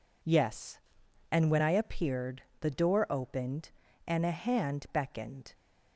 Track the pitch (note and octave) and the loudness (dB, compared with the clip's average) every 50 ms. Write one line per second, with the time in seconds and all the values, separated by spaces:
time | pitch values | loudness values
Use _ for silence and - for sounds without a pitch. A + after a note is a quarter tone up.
0 | _ _ _ _ _ D#3+ D#3+ D#3 B2+ G#2+ - - - - - - _ _ _ - | _ _ _ _ _ 2 4 4 4 2 -4 -10 -14 -16 -18 -20 _ _ _ -20
1 | - _ _ - - _ - E3 D#3+ D#3 D#3 D3+ D3+ D#3 E3+ G#3 A3 - - - | -20 _ _ -20 -8 _ 2 2 4 4 4 4 4 4 2 2 0 0 -2 0
2 | F3 C#3+ C3 B2+ B2 B2+ B2+ B2+ - _ _ _ - D#3 C#3 - E3+ F3 F#3+ G#3+ | 0 0 0 -2 -4 -6 -8 -10 -14 _ _ _ -4 -4 0 2 2 4 4 2
3 | G#3+ - - C3+ B2+ - - C3 B2 B2+ C3+ D#3 - - - - _ _ _ _ | 2 0 0 -2 -2 -4 -4 -4 -2 -2 -4 -6 -8 -12 -20 -20 _ _ _ _
4 | - - E3+ E3 E3+ F3 E3 E3 - A#3 B3+ A#3 E3+ C#3 C#3+ C#3+ - - - D3+ | -6 -2 0 0 2 0 -2 -2 -2 0 0 0 0 0 -2 -4 -6 -2 -2 -2
5 | C3+ - - A2 A2 A#2 C#3 C3+ A#2 - - _ _ _ _ _ _ _ _ | -2 -2 -8 -10 -10 -10 -12 -14 -16 -18 -20 _ _ _ _ _ _ _ _